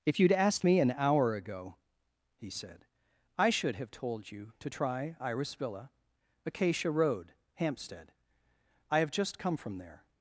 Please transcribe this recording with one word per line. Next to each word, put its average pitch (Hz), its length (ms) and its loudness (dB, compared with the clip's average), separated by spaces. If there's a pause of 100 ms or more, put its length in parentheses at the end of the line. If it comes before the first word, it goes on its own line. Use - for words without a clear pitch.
"If 151 140 2
you'd 185 120 8
asked 190 340 2
me 180 160 6
an 127 140 6
hour 139 420 2
ago," 95 420 -10 (600)
he 98 140 -12
said, - 340 -14 (520)
"I 208 120 4
should 147 280 0
have 117 140 -8
told 113 400 -8
you 104 280 -14
to 147 120 -8
try 139 500 -4
Iris 127 360 -4
Villa, 117 360 -8 (540)
Acacia 170 460 -2
Road, 143 420 0 (220)
Hampstead. 104 580 -6 (760)
I 156 100 4
have 160 120 2
just - 280 -2
come 170 180 -2
from 98 200 -8
there." 85 300 -16 (140)